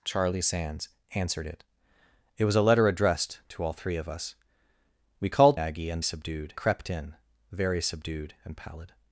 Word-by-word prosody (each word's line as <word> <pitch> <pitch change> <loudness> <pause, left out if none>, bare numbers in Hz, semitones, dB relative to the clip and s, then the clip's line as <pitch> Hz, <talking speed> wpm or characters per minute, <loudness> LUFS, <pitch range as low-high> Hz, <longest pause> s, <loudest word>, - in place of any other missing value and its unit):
Charlie 95 -1 0
Sands 80 -4 -1 0.2
answered 85 -5 -2
it. - - -13 0.7
It 110 - +2
was 105 0 +2
a 110 - +7
letter 115 +1 +7
addressed 95 -4 +1
to - - -8
all 80 -1 -2
three 85 +2 -5
of 80 +1 -7
us. 80 +2 -7 0.8
We 100 - -2
called 140 +4 +8
Aggie 80 +1 -4
and 85 0 -5
subdued 80 -2 -4
crept - - -1
in, 80 -4 -7 0.4
very 95 -3 -1
subdued 80 -2 -4
and - - -12
pallid. 85 +3 -15
85 Hz, 165 wpm, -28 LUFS, 80-95 Hz, 0.8 s, called